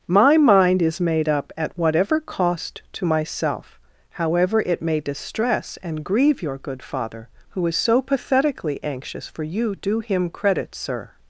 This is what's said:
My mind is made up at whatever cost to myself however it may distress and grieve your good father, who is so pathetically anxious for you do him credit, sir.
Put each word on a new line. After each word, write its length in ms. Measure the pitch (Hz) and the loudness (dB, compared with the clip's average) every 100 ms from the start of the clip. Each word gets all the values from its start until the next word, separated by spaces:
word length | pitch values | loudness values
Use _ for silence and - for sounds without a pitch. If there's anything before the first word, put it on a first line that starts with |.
| - | 2
My 300 | 190 262 320 | 4 6 6
mind 440 | 285 196 185 185 | 6 6 6 4
is 180 | 165 - | 0 0
made 300 | 170 160 156 | 0 2 2
up 240 | 147 - | 0 -2
at 220 | - 156 - | -6 -6 0
whatever 420 | 165 160 202 311 | 2 2 2 0
cost 640 | 302 - 175 175 - - - | -2 -2 0 0 -8 -14 -18
to 120 | - | -6
myself 760 | 170 156 156 - 156 107 - - _ _ _ - | -2 -2 -2 -4 -2 -4 -10 -20 _ _ _ -4
however 400 | 165 175 185 220 | 0 2 2 2
it 220 | - 175 | 2 0
may 180 | 165 156 | 0 -2
distress 800 | 143 143 - - 240 175 - - | -2 -8 -8 -4 0 0 -4 -10
and 220 | 175 156 | -8 -6
grieve 380 | 147 208 285 - | -2 2 2 2
your 160 | 156 135 | -4 -6
good 240 | - 131 | -8 -10
father, 480 | - 139 113 113 117 - - | -6 -6 -6 -8 -14 -20 -10
who 140 | - 170 | -2 -2
is 120 | 165 | 0
so 240 | - 240 | 2 0
pathetically 760 | 262 277 - 262 294 - 160 143 | 2 -4 2 2 2 -2 -6 -4
anxious 460 | 151 131 - - - | -4 -6 -8 -12 -10
for 140 | - | -8
you 300 | 156 185 233 | -4 -2 -2
do 260 | 190 190 220 | -2 -2 -2
him 320 | - 190 175 | 0 0 0
credit, 420 | - 202 170 120 | 0 0 0 -4
sir. 380 | - - 123 107 _ | -10 -6 -6 -8 _